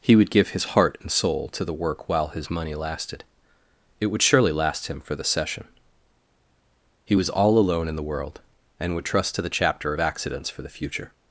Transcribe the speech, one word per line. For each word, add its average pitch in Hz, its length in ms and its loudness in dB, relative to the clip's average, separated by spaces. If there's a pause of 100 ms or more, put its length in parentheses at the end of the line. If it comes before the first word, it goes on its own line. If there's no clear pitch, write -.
He 117 120 8
would 107 160 6
give 101 180 4
his - 240 -4
heart 90 260 4
and - 120 -10
soul 78 380 -2
to - 140 -6
the 85 120 -4
work 78 340 -6
while 78 200 0
his 80 200 -8
money 82 240 -4
lasted. 78 500 -8 (760)
It 107 80 0
would 101 160 0
surely 120 280 4
last 78 360 -2
him 71 120 -8
for - 160 -6
the 71 80 -12
Session. - 420 -4 (1400)
He 104 100 2
was 92 140 2
all 104 300 4
alone 85 300 2
in 78 80 -4
the 78 60 -6
world, 73 380 -6 (400)
and 87 160 -2
would 85 80 -4
trust - 320 -2
to 92 60 -2
the 87 80 -4
chapter 76 440 -2
of 76 80 -4
accidents 73 520 -4
for - 100 -14
the 67 80 -12
future. - 440 -10 (180)